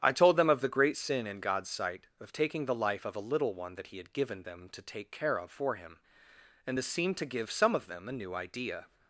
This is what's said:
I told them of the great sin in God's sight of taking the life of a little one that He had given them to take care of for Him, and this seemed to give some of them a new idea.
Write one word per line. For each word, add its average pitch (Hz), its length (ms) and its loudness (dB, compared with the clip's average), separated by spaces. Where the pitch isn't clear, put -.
I 135 80 6
told 175 240 8
them 165 140 6
of 139 120 6
the 131 80 0
great 135 280 4
sin 127 300 -2
in 98 120 -8
God's 95 300 -2
sight 92 380 -4
of 107 120 -14
taking 151 340 -2
the 127 80 0
life 104 320 0
of 104 120 -6
a 104 40 -4
little 120 340 0
one 90 220 -8
that 95 120 -12
He 95 100 -12
had 90 160 -14
given 113 300 -2
them 87 280 -12
to - 120 -14
take 101 300 -12
care 147 280 0
of 87 100 -8
for 135 260 -2
Him, 82 240 -14
and 131 100 -2
this - 100 -2
seemed 185 320 0
to 160 80 -4
give 120 240 -4
some 220 240 4
of 143 120 -2
them 90 220 -10
a 127 40 -6
new 98 220 -6
idea. 90 520 -6